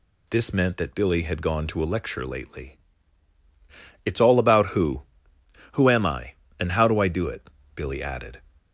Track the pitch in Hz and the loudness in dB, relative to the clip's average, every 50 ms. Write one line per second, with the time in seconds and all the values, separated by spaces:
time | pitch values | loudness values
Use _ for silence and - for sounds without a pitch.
0 | _ _ _ _ _ _ - 117 117 - - 95 90 92 90 - 85 - _ - | _ _ _ _ _ _ 0 0 0 0 0 0 0 0 -2 -4 -6 -6 _ -2
1 | 82 92 87 85 82 80 82 78 80 80 80 78 78 76 - 82 78 80 98 113 | 0 0 0 0 0 -4 -6 -4 -2 -2 -2 -2 -4 -4 -4 -4 -2 -2 -4 -6
2 | - - - - 64 64 65 67 - - - 65 64 65 - _ _ _ _ _ | -6 -8 -8 -8 -8 -8 -8 -10 -12 -12 -16 -18 -18 -18 -20 _ _ _ _ _
3 | _ _ _ _ _ _ _ _ _ _ _ _ _ _ - - - - _ _ | _ _ _ _ _ _ _ _ _ _ _ _ _ _ -20 -20 -20 -20 _ _
4 | _ - 101 - 113 120 127 123 113 117 110 107 101 95 - 107 85 76 65 67 | _ -8 0 4 4 6 6 6 6 6 6 6 4 2 0 0 0 0 -2 -6
5 | - _ _ _ _ _ _ _ _ _ _ - - - - - 135 131 123 113 | -12 _ _ _ _ _ _ _ _ _ _ -20 -20 -8 0 2 4 4 4 4
6 | 101 85 69 60 62 - _ _ _ _ _ - 92 90 90 110 113 113 110 107 | 2 0 -2 -4 -10 -16 _ _ _ _ _ -6 -6 -2 2 2 4 4 4 2
7 | 101 92 82 90 85 69 60 - _ - _ _ _ _ _ - 78 67 67 69 | 2 2 0 -2 -4 -4 -6 -10 _ -20 _ _ _ _ _ -8 -8 -6 -6 -6
8 | 67 71 67 64 - - - - _ _ _ _ _ _ | -8 -8 -8 -10 -12 -14 -16 -20 _ _ _ _ _ _